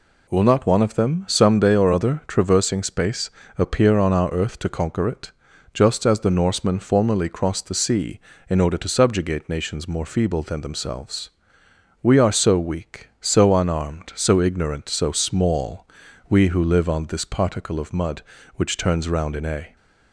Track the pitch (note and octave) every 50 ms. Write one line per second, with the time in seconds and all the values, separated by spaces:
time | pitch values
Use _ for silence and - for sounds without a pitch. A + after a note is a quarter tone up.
0 | _ _ _ _ _ _ - F#2 G2+ A#2 B2+ C3+ - F#2+ F2+ G2+ A2 G#2+ - -
1 | A2+ B2+ D#3+ F3+ G3 - - - A2+ G#2 A2 G#2+ G2 G2+ G#2 G#2 G2 F#2 F2 F2+
2 | G#2+ A#2+ D3 D3+ _ - - - F#2+ F#2+ F#2 F#2+ F#2+ - G2 F#2+ F#2 - _ -
3 | F2 G2 A#2+ - - - _ - - - - - F#2 - - - G#2+ G#2+ G#2+ G#2
4 | G2 F#2+ F#2+ F2+ F2+ E2 D#2+ F2+ F#2+ A#2+ - - - - - - F2 D#2+ - -
5 | F2 A2 - _ - - _ _ _ _ _ _ _ _ _ - G#2+ A2 A2+ -
6 | - A#2+ A2 G#2 - G2+ F2+ F2 F2 F2+ F#2 - - G2 F#2 F#2+ - - G#2 G2+
7 | G#2+ A2+ A2 G2 E2+ E2+ - - - F#2+ G2 - - - F#2+ - - - B2 G#2
8 | D2 A1+ - - _ - - _ _ _ F#2+ F#2 F2+ F2 F2 E2 - - - -
9 | B2+ A#2+ A2 G2 D#2+ D#2+ D#2 D2+ - - E2 E2 - - - D2+ D2+ F#2 E2 D#2+
10 | D#2+ - - A#2 A2+ G2 F2+ D#2+ D2+ - E2+ D2+ C#2 C#2 D2+ - - - A#1+ B1+
11 | C#2 - - - - - _ _ _ _ _ _ _ _ _ _ _ _ _ _
12 | - A#2 C3 C#3 B2 G#2+ G2+ - - A2+ F#2+ F2+ E2+ E2+ D#2+ E2 - _ - -
13 | - _ _ _ - - - A2 G2+ G2+ F#2+ F#2 F2+ F2 E2 D#2 D2 D2 D#2 E2
14 | - - - - - - G2+ F#2 F2+ F#2 F2+ F2+ E2 D2+ D2 C#2+ - - - -
15 | F2 D2 - - - - - F#2 F2+ F2 D#2+ D2 C2 A1+ - - _ _ _ -
16 | - - - _ _ _ G#2 G2 G2 F2+ F2 F#2 E2+ E2 F2 F2 E2 E2+ D#2+ D#2
17 | D#2+ D2+ - D#2+ - _ - - F#2+ F2 - F2+ - - E2 D#2 D2+ - - F2
18 | F2 E2 D2 - _ - - - - - - - E2 - - - - F#2+ E2+ E2
19 | D#2+ E2+ E2+ E2 D#2 D2+ D2+ D2 D2+ D#2+ D#2 D2 D2+ - _ _ _ _ _ _
20 | _ _